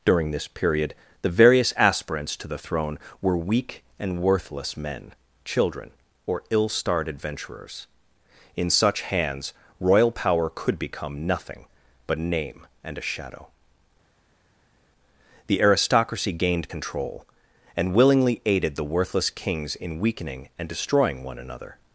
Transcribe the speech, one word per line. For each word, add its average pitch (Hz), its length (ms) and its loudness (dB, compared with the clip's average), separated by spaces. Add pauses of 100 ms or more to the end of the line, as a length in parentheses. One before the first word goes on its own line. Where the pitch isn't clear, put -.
During 82 260 4
this 73 160 -6
period 78 460 0 (280)
the 98 80 0
various 120 480 6
aspirants 82 600 0
to - 100 -12
the 73 100 -6
throne 78 420 -4 (240)
were 92 140 2
weak 98 480 -2 (140)
and 90 240 -2
worthless 90 560 0
men, 71 360 -8 (300)
children, 82 460 -2 (360)
or 90 240 -2
ill 107 200 2
starred 82 380 -2
adventurers. 71 800 -10 (680)
In 87 140 0
such - 320 2
hands 71 500 -4 (280)
royal 104 320 6
power 85 420 0
could 98 240 -2
become 73 480 -6
nothing - 400 -4 (420)
but 80 100 0
name 80 480 -4 (180)
and 80 140 -10
a - 40 -10
shadow. - 460 -10 (2000)
The 95 140 0
aristocracy 104 720 2
gained 87 380 0
control, 69 580 -8 (500)
and 90 200 0
willingly 131 500 6
aided 85 300 2
the 76 80 -4
worthless 90 480 0
kings 78 440 -6
in 82 240 -8
weakening 80 500 -4 (100)
and 82 100 -6
destroying 82 540 0
one 64 160 -10
another. 62 380 -12 (180)